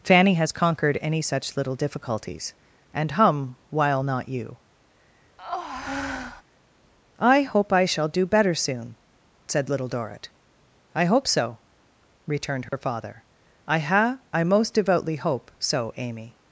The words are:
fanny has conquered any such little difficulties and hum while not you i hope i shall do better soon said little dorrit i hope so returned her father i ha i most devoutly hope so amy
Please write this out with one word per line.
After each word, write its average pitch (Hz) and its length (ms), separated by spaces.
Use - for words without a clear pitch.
fanny 185 300
has 160 180
conquered 156 480
any 156 220
such - 340
little 135 200
difficulties 110 760
and 151 180
hum 143 440
while 143 340
not 135 280
you 123 300
i 262 240
hope 208 280
i 185 140
shall 160 220
do 180 180
better 196 300
soon 120 400
said 139 220
little 131 200
dorrit 110 400
i 165 100
hope 233 220
so 117 320
returned 143 400
her 131 140
father 110 440
i 156 120
ha 208 400
i 165 100
most 202 300
devoutly 175 440
hope 135 420
so 117 380
amy 117 380